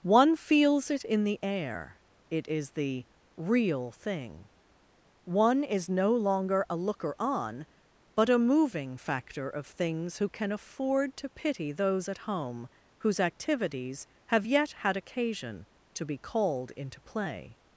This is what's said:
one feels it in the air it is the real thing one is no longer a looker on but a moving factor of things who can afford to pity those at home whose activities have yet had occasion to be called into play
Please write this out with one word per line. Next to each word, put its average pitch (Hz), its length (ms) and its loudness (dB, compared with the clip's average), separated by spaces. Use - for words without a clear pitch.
one 254 320 8
feels 294 540 4
it 285 160 -2
in 214 200 0
the 208 180 -2
air 139 580 -6
it 160 160 -4
is 151 240 -4
the 135 340 -4
real 165 540 0
thing 107 580 -10
one 220 380 4
is 202 240 -2
no 190 280 2
longer 196 560 2
a 175 40 0
looker 175 440 -4
on 156 480 -4
but 214 120 6
a 247 120 6
moving 233 580 2
factor 135 540 -4
of 143 160 -6
things 165 520 -4
who 202 120 0
can 202 240 -4
afford 269 640 -2
to 269 100 -10
pity 170 460 -4
those 190 340 0
at 196 120 -8
home 123 500 -6
whose 208 200 2
activities 170 880 -2
have 220 200 2
yet 285 260 2
had 190 120 2
occasion 185 720 -6
to 156 100 -6
be 139 140 -6
called 147 520 -2
into - 280 -10
play 113 580 -8